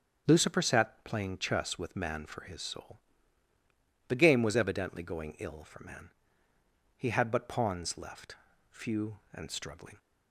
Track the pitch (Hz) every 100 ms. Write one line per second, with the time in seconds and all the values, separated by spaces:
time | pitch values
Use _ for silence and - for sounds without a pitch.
0 | _ _ - 165 180 180 - 120 110 -
1 | - 110 95 92 - 98 - - 87 98
2 | 82 78 78 - - 82 - - - 110
3 | _ _ _ _ _ _ _ _ _ _
4 | _ 123 165 127 110 113 98 95 92 90
5 | 87 82 78 - 92 76 - - - -
6 | 87 _ _ _ _ _ _ _ _ _
7 | 123 107 120 117 - - 110 87 82 -
8 | - - - - _ _ _ - - 107
9 | 107 104 _ - 80 - - - - 104
10 | _ _ _